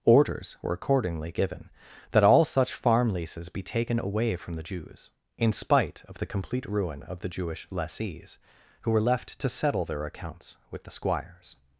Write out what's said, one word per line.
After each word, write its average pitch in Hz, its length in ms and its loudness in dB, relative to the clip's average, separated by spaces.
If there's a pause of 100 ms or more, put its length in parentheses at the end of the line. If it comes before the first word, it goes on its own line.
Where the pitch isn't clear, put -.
Orders 117 560 4
were 95 120 -2
accordingly 85 580 -2
given, - 380 -2 (420)
that 104 100 6
all 120 220 8
such - 280 0
farm 117 400 2
leases 85 360 -4
be 92 140 -8
taken 117 360 -2
away 104 380 0
from 85 180 -8
the 80 80 -6
Jews, - 480 -10 (260)
in 113 160 2
spite 107 540 2
of - 120 -16
the 95 80 -4
complete 113 400 -4
ruin 92 360 -2
of 90 180 -8
the 98 80 -6
Jewish 85 420 -6
lessees, 85 680 -6 (440)
who 117 80 0
were 110 100 6
left 120 400 0
to 135 80 0
settle 117 380 0
their 76 180 -4
accounts - 540 -10 (120)
with - 140 -10
the - 60 -16
squires. - 680 -4 (240)